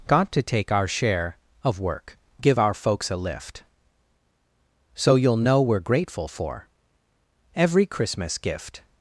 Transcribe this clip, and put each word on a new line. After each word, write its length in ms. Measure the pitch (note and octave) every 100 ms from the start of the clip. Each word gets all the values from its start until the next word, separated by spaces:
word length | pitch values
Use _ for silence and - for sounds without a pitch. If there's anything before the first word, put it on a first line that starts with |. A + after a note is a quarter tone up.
| -
Got 260 | D3 G3
to 80 | D3
take 300 | - A2+ -
our 160 | G2+ F#2+
share 500 | - A#2 F#2 E2+ - _ _
of 160 | C#3 F#2+
work, 380 | F#2 D#2 - - _ -
Give 180 | C#3 A#2+
our 160 | G#2+
folks 380 | G2+ - G#2 -
a 60 | F2+
lift. 460 | F2+ D3 - - _ _ _ _ _ _ _ _ _ _ _ _ _
So 200 | - -
you'll 280 | C3 B2+ A2+
know 180 | A#2 C3+
we're 200 | B2+ G#2
grateful 480 | F2 B2+ F3+ - D#2+
for 400 | - D#2 A2+ - _ _ _ _ _ _ _ _
Every 320 | - E3+ F3 G3+
Christmas 500 | - G#2+ - E2+ -
gift. 460 | F#2 D2 - - _ _